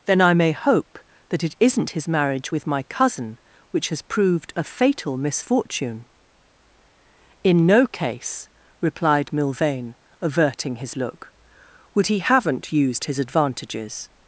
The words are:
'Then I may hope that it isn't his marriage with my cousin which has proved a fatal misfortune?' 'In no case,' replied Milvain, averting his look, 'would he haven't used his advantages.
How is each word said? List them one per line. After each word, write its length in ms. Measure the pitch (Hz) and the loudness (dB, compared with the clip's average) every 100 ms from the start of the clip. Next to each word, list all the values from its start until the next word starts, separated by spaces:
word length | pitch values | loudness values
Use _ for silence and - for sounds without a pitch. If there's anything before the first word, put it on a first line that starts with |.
'Then 160 | - 185 | 2 4
I 120 | 180 | 6
may 180 | 175 165 | 6 2
hope 480 | 147 - 202 - - _ _ _ | 2 2 2 0 -18 _ _ _
that 140 | 165 | -4
it 120 | 165 - | -4 2
isn't 320 | 247 247 - | 2 2 -2
his 160 | 160 165 | -4 -2
marriage 460 | 160 143 135 - | 0 0 -2 -4
with 160 | 156 - | -6 -2
my 160 | 139 | -4
cousin 560 | 131 - 262 - 113 110 _ _ _ | -4 0 0 0 -10 -10 _ _ _
which 180 | 170 - | -4 -4
has 140 | 156 | -8
proved 500 | _ - 190 175 - - | _ 0 2 2 -2 -8
a 60 | |
fatal 540 | 156 - 262 277 - 131 | -8 0 0 0 -6 -4
misfortune?' 880 | 143 - - 240 - - 127 113 117 _ _ _ _ _ _ _ _ _ _ _ _ _ | -4 -4 -2 -2 -2 -6 -6 -8 -16 _ _ _ _ _ _ _ _ _ _ _ _ _
'In 240 | 190 175 165 | 2 4 6
no 200 | 214 262 | 6 4
case,' 640 | - 131 117 - - - _ _ _ | -2 -6 -6 -12 -14 -16 _ _ _
replied 500 | 165 - 160 147 143 | -4 0 2 2 2
Milvain, 600 | 151 143 131 156 131 120 117 _ _ | -2 -2 0 -2 -2 -10 -14 _ _
averting 560 | 165 139 151 - 139 117 | -2 2 0 0 -8 -8
his 200 | 127 127 | -8 -6
look, 360 | 123 - - _ _ _ - _ _ | -6 -8 -20 _ _ _ -20 _ _
'would 120 | 202 196 | -2 0
he 120 | 214 | -2
haven't 540 | - 262 190 131 - | 2 2 2 -4 -2
used 320 | 156 139 120 | 0 0 -2
his 140 | - 135 | -6 -4
advantages. 920 | 127 165 143 120 - 117 107 - - _ | 0 0 0 -2 -10 -10 -10 -12 -18 _